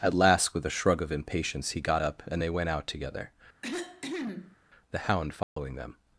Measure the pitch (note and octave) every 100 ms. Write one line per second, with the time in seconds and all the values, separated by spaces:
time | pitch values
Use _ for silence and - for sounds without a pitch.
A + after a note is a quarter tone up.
0 | F#2+ F2+ F#2+ F2+ - E2+ D#2 - F#2+ E2+
1 | D#2 D2 - E2 D#2 C#2 - D#2+ D2 D#2
2 | D2+ - - E2+ E2 F2 E2+ D2+ - D2+
3 | C2+ - - _ - _ - E4+ E4+ -
4 | - E4+ A#3+ F3+ - _ _ - _ -
5 | - F#2+ D#2 - - - C2+ C2 B1+ -
6 | _